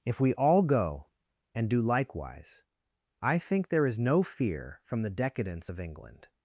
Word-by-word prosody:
If 120 +1 -3
we 130 -1 +4
all 150 +10 +5
go 90 - 0 0.5
and 115 -1 -2
do 120 -1 +3
likewise, 115 - -3 0.6
I 145 +9 +2
think 190 +1 -2
there 155 -3 +3
is 120 -4 -2
no 135 +10 +4
fear 120 - -5
from 115 -2 -4
the 110 - -3
decadence 95 -6 -4
of 95 -1 -10
England. 80 -3 -14
120 Hz, 170 wpm, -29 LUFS, 95-140 Hz, 0.6 s, all